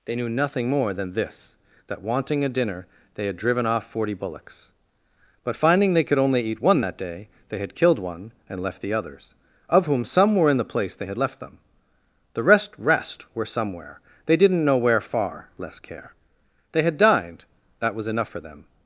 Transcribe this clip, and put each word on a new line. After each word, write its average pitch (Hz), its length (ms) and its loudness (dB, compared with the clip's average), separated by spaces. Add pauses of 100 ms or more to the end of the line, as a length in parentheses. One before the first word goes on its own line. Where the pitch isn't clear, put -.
They 117 100 -4
knew 120 140 -4
nothing 123 400 -2
more 127 240 0
than 92 200 -6
this, - 440 -6 (300)
that 85 140 -8
wanting 131 420 -2
a 139 60 -2
dinner 110 380 -4 (280)
they 107 100 -4
had 98 120 -4
driven 120 300 0
off 113 180 0
forty 107 300 -4
bullocks; - 580 -12 (680)
but 120 120 -4
finding 185 380 4
they 165 100 4
could 143 140 0
only 135 240 2
eat 110 200 -4
one 156 200 4
that 95 200 -4
day 92 280 -8 (220)
they 104 100 -6
had 98 160 -8
killed 165 240 4
one 90 340 -8 (160)
and 92 140 -6
left 92 180 -6
the 101 120 -4
others, 85 420 -6 (340)
of 175 180 4
whom 127 180 0
some 208 320 4
were 160 140 4
in 135 60 2
the 117 80 0
place 101 300 -4
they 95 120 -10
had 98 100 -6
left 131 240 -4
them; - 180 -16 (760)
the 117 100 -4
rest 202 340 4
rest - 560 -2
were 113 100 -4
somewhere, 87 540 -6 (280)
they 160 100 4
didn't 180 280 4
know 139 120 4
where 117 240 4
far 92 560 -4
less 87 240 -12
care. - 320 -18 (580)
They 156 120 0
had 160 140 -2
dined, 127 480 2 (360)
that 113 140 -2
was 107 120 -6
enough 110 220 -2
for - 140 -10
them. 76 240 -18 (200)